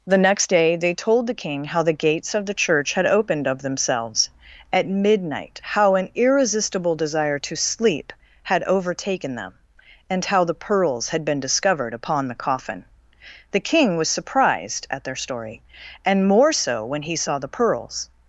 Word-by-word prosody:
The 195 +1 +5
next 190 +1 +4
day 170 -2 +4
they 175 +1 0
told 230 +6 +1
the 250 - -4
king 145 -5 -6
how 165 +3 -1
the 165 0 +2
gates 155 +4 -1
of 210 -2 -2
the 205 - -4
church 145 -7 +2
had 185 -2 +1
opened 200 -9 +2
of 130 0 -2
themselves 115 - 0 0.4
at 185 - +3
midnight, 195 -6 -1
how 205 -2 +3
an 190 0 0
irresistible 215 -9 +2
desire 155 -2 -1
to 145 +4 -7
sleep 225 +8 0 0.3
had - - 0
overtaken 180 -5 -2
them, 115 - -10 0.6
and 185 -1 -2
how 190 -3 +3
the 170 -1 -3
pearls 175 - -1
had 160 -1 -3
been 150 -2 -1
discovered 135 0 +1
upon 135 +3 -3
the 120 - -9
coffin. 110 -7 -5 0.7
The 200 - +2
king 280 - +3
was 160 -2 0
surprised 260 +9 0
at 130 +1 -7
their 130 0 -7
story, 115 -3 -8 0.4
and 195 0 +3
more 250 +11 +6
so 115 - 0
when 145 +4 -5
he 165 +1 -4
saw 145 - -1
the 140 0 -10
pearls. 235 - -2
170 Hz, 175 wpm, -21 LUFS, 140-195 Hz, 0.7 s, more